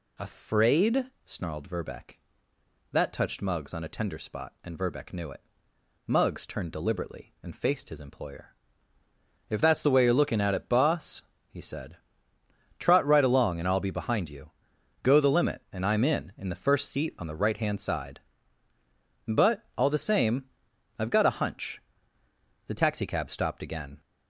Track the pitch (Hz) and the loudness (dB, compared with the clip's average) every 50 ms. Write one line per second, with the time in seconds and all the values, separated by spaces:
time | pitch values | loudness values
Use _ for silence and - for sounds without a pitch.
0 | _ _ _ - 98 95 - - - - 113 107 110 117 143 160 196 226 226 269 | _ _ _ -10 -10 -10 -10 -18 -8 -2 2 4 4 6 6 4 4 4 2 0
1 | 247 262 _ _ _ - - - 92 82 78 76 73 78 87 87 82 - 64 60 | -2 -4 _ _ _ -10 -6 -4 -4 -4 -4 -6 -8 -6 -6 -4 -4 -4 -8 -10
2 | - - - _ _ _ _ _ _ _ _ _ _ _ _ _ _ _ - 151 | -12 -20 -20 _ _ _ _ _ _ _ _ _ _ _ _ _ _ _ -2 -2
3 | 180 175 - - 110 92 - - 101 98 90 80 73 - - 82 82 78 - - | -2 0 0 -2 -2 -2 -2 -4 -2 -2 -2 -2 -4 -6 -8 -6 -6 -8 -6 -4
4 | 110 98 78 73 - - - 69 65 - _ _ - 87 85 76 95 90 73 73 | -4 -4 -4 -8 -12 -10 -10 -10 -10 -12 _ _ -12 -12 -6 -4 -4 -4 -4 -6
5 | - - - 87 85 73 67 - _ _ _ _ _ _ _ _ _ _ _ _ | -12 -8 -8 -8 -8 -8 -10 -14 _ _ _ _ _ _ _ _ _ _ _ _
6 | _ - 127 165 170 107 78 76 - - - 113 90 82 - 80 82 104 226 - | _ -2 0 2 2 0 -2 -4 -8 -6 -4 -6 -6 -4 -6 -2 -2 -2 -2 -2
7 | - - - - - _ _ _ - 87 82 - - 131 143 - - - 80 76 | -4 -8 -10 -16 -18 _ _ _ -12 -12 -10 -4 -2 -2 -2 -2 -8 -12 -12 -12
8 | 76 76 - - 76 71 69 69 - - _ _ _ _ _ _ _ _ _ _ | -12 -16 -12 -12 -12 -12 -12 -14 -18 -20 _ _ _ _ _ _ _ _ _ _
9 | _ _ _ _ _ _ _ _ _ _ 110 104 135 160 160 - - 147 131 131 | _ _ _ _ _ _ _ _ _ _ -2 2 4 2 2 4 2 4 4 6
10 | 127 120 120 135 147 - 117 107 101 101 98 92 - _ 120 123 139 156 170 160 | 6 6 6 4 4 2 2 2 2 2 0 0 0 _ 2 4 4 4 2 0
11 | - - - - _ _ _ _ _ _ - 90 - - - 73 65 - 82 _ | -2 -4 -4 -4 _ _ _ _ _ _ -14 -8 -8 -6 -6 -8 -10 -12 -16 _
12 | _ _ _ _ _ _ _ _ _ _ _ _ _ _ _ _ - - 175 180 | _ _ _ _ _ _ _ _ _ _ _ _ _ _ _ _ 2 4 4 4
13 | 127 143 147 147 135 127 123 131 120 95 85 85 85 92 95 95 87 98 82 90 | 6 6 4 6 6 6 4 4 4 2 0 0 0 2 2 2 0 0 -4 -4
14 | - - 120 107 87 76 73 69 73 - _ _ _ _ _ _ _ _ _ _ | -2 -2 -2 -2 -2 -4 -8 -14 -14 -16 _ _ _ _ _ _ _ _ _ _
15 | - 123 139 151 135 139 139 170 156 92 - - _ _ - 92 92 101 107 107 | 4 6 6 6 6 4 2 2 0 0 -2 -6 _ _ -6 -4 -2 0 2 2
16 | 117 151 151 80 67 87 - - 95 95 87 - - 139 143 135 - - - - | 2 2 0 -2 -4 -8 -12 -8 -6 -6 -6 -2 0 0 2 2 0 -2 -2 -2
17 | 151 - - - 87 78 78 78 98 110 107 - 110 104 104 101 - - 90 73 | -2 -4 -6 -8 -8 -8 -2 0 0 0 0 -2 -2 -2 -2 -2 -2 -2 -2 -4
18 | 69 71 71 - _ _ _ _ _ _ _ _ _ _ _ _ _ _ _ _ | -6 -10 -14 -18 _ _ _ _ _ _ _ _ _ _ _ _ _ _ _ _
19 | _ _ _ _ _ - 110 120 170 220 233 - _ _ _ - 123 143 143 147 | _ _ _ _ _ -2 2 4 4 4 2 0 _ _ _ 0 0 2 2 0
20 | - - 214 180 123 110 113 135 135 _ _ _ _ _ _ _ _ _ _ - | 0 2 2 2 2 2 0 -2 -4 _ _ _ _ _ _ _ _ _ _ -6
21 | 113 120 - 214 196 139 - - 151 - - - - - - - _ _ _ _ | -4 0 2 2 2 2 2 0 -4 -4 -4 -6 -10 -10 -10 -14 _ _ _ _
22 | _ _ _ _ _ _ _ _ _ _ _ _ _ - 107 - 165 151 - - | _ _ _ _ _ _ _ _ _ _ _ _ _ -10 -2 0 0 0 0 -2
23 | 101 - - 80 73 - - - 90 82 - _ 87 69 80 80 73 69 71 - | -4 -2 -2 -4 -4 -4 -2 -2 -2 -2 -2 _ -10 -8 -8 -8 -8 -10 -14 -18
24 | _ _ _ _ _ | _ _ _ _ _